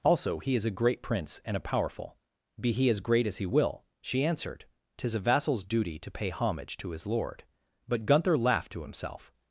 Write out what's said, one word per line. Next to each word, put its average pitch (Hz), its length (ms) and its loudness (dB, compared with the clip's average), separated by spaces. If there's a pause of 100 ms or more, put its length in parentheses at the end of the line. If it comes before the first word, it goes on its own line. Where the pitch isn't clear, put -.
Also 143 360 2
he 135 160 0
is 107 100 0
a 113 60 0
great 117 320 0
prince - 420 -2
and 107 100 -2
a 95 100 -4
powerful." 85 520 -4 (420)
"Be 117 120 2
he 127 180 2
as 107 100 2
great 117 280 2
as 98 100 -2
he 98 80 -2
will," 101 400 0 (160)
she 131 240 -2
answered, 156 400 -4 (320)
"'tis 113 160 -2
a 110 60 0
vassal's 120 440 2
duty 92 360 0
to - 100 -10
pay 98 220 -4
homage 87 460 -2
to - 120 -8
his 80 160 -6
lord." 101 380 -4 (440)
But 113 200 -2
Gunther 156 320 4
laughed 117 320 2
to 82 100 -6
himself. - 500 -6 (180)